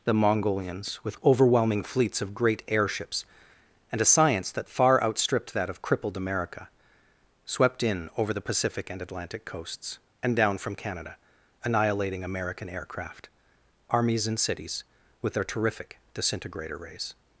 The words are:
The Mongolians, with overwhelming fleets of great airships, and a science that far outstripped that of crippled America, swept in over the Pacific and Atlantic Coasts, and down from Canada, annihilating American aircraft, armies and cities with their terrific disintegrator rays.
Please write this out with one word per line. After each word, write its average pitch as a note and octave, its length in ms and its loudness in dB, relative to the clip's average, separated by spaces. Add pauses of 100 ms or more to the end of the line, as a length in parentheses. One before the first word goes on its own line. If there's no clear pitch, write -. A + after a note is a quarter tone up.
The A#2 120 2
Mongolians, G2+ 880 0
with - 200 -8
overwhelming A#2 600 6
fleets - 400 0
of G2+ 100 -8
great A2 340 2
airships, G#2 560 -2 (680)
and A2+ 100 -2
a A2 40 4
science C#3 460 4
that - 160 -6
far C3 360 4
outstripped - 500 0
that F#2 160 0
of - 140 -10
crippled G#2+ 340 0
America, F#2 520 -4 (760)
swept - 380 2
in F#2+ 340 -2
over A2 160 0
the G2+ 80 -4
Pacific - 480 -4
and F#2 100 -10
Atlantic F2+ 460 -10
Coasts, - 540 -12 (240)
and B2 120 0
down G#2 220 4
from G2+ 180 -8
Canada, F2+ 420 -10 (460)
annihilating G2+ 600 0
American F#2 440 -6
aircraft, F2+ 600 -10 (640)
armies A#2 340 2
and A2 140 -2
cities - 440 -4 (380)
with - 140 -4
their G2+ 100 0
terrific - 540 -4 (160)
disintegrator E2+ 640 -6
rays. E2 360 -12 (260)